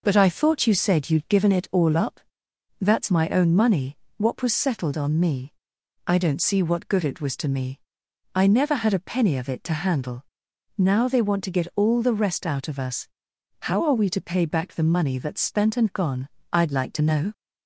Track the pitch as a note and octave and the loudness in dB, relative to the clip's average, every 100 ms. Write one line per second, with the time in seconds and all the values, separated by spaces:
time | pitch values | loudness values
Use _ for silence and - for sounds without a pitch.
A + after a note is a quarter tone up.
0 | - G3 F#3+ - D4+ D#4 - G3 - E3 | 2 4 4 2 0 2 0 0 2 0
1 | - D#3+ - G3+ G3+ F#3 - F#3 E3 D#3 | 2 -2 2 2 2 0 0 0 2 2
2 | A3 _ _ _ _ _ _ _ F#3+ A3 | -2 _ _ _ _ _ _ _ 0 0
3 | - E3+ D#3+ F#3 E3+ F3 A#3+ E3+ C3 - | 0 0 2 2 2 4 4 2 -2 -10
4 | - _ G#3+ - B3 - C4+ A#3 D#3 C#3+ | -20 _ -2 0 -4 -2 -4 -2 -4 -2
5 | C#3+ D#3 F3 C3+ C3 _ _ _ _ _ | -2 0 0 -2 -8 _ _ _ _ _
6 | - F3+ E3+ D3 - G3 E3 E3+ - F#3+ | -2 0 0 -2 0 0 0 -2 0 -2
7 | D#3+ B2+ C#3+ - C#3+ C3+ C3 C3 _ _ | -2 -4 -6 -4 -4 -2 -4 -10 _ _
8 | _ _ _ F#3 G3 A3 D4 C4+ G#3+ F#3+ | _ _ _ 0 4 4 2 0 0 0
9 | - B3+ A3 C3 C#3 B2+ - D3+ F#3 D#3 | -2 0 0 0 -2 -6 -4 -2 0 0
10 | B2+ B2 _ _ _ _ _ - F#3 G#3 | -2 -10 _ _ _ _ _ 0 2 2
11 | B3 B3+ G3+ G3 F#3+ F3 E3 - G#3 A#3+ | 2 0 0 -2 -2 -4 -2 0 0 2
12 | A#3+ G#3+ G3+ - E3+ C#3 - C#3 C3 - | 0 0 -2 -2 -4 -4 -4 -6 -6 -8
13 | - _ _ _ _ _ - F#3 D#4+ A#3+ | -12 _ _ _ _ _ -4 0 0 2
14 | G3+ F#3 - F3+ D#3+ E3 F3 - D#3+ F3 | 0 -2 -2 -2 0 -2 -4 -2 0 2
15 | D3 B2+ C#3+ - - G#3 G#3+ A#3+ A3 - | 0 -2 -6 -6 -4 0 0 0 -2 0
16 | D#3+ B2+ C3+ - _ F3 E3 C#3 C3 - | -2 -2 -8 -14 _ 0 0 0 -4 -2
17 | D3+ D3+ F#3 - _ _ | 0 0 -2 -8 _ _